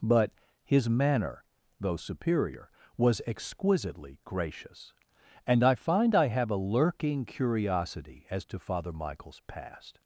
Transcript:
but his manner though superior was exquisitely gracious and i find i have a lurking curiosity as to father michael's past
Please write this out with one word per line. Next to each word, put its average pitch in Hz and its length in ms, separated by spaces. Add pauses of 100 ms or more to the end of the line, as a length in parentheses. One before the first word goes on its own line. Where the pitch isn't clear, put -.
but 113 300 (320)
his 131 260
manner 120 540 (360)
though 90 180
superior 104 720 (280)
was 120 300
exquisitely 92 960
gracious - 680 (520)
and 120 180
i 127 120
find 214 400
i 160 120
have 117 240
a 104 40
lurking 135 720
curiosity 95 1040
as 92 160
to - 140
father 87 340
michael's 78 540
past - 580